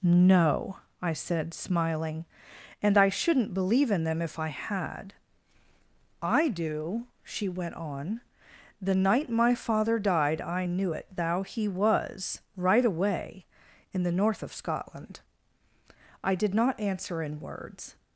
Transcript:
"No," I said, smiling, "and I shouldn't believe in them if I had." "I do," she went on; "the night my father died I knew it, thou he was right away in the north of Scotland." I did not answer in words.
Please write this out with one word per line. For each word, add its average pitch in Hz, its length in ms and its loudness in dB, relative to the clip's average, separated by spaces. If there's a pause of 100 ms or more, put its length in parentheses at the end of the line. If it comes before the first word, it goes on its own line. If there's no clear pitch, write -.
"No," 180 720 6 (240)
I 170 120 -2
said, 165 400 -4
smiling, 160 720 -2 (560)
"and 202 160 4
I 196 120 6
shouldn't 254 440 2
believe 214 380 2
in 170 120 2
them 160 180 0
if 165 160 -6
I 160 120 -4
had." - 640 -8 (1080)
"I 254 280 2
do," 165 580 -4 (160)
she - 240 -6
went 175 280 -6
on; 156 460 -6 (600)
"the 190 140 2
night 196 340 4
my 233 260 4
father 220 420 0
died 160 440 2
I 180 240 -4
knew 180 300 -2
it, - 240 -6
thou 170 280 -2
he 208 240 -4
was 190 760 -2 (140)
right 190 300 2
away 185 600 -2 (480)
in 185 100 0
the 175 80 0
north 196 320 0
of - 100 -10
Scotland." - 680 -8 (1040)
I 190 120 0
did 190 200 0
not 240 240 2
answer 190 420 -4
in 151 200 -6
words. - 560 -12 (180)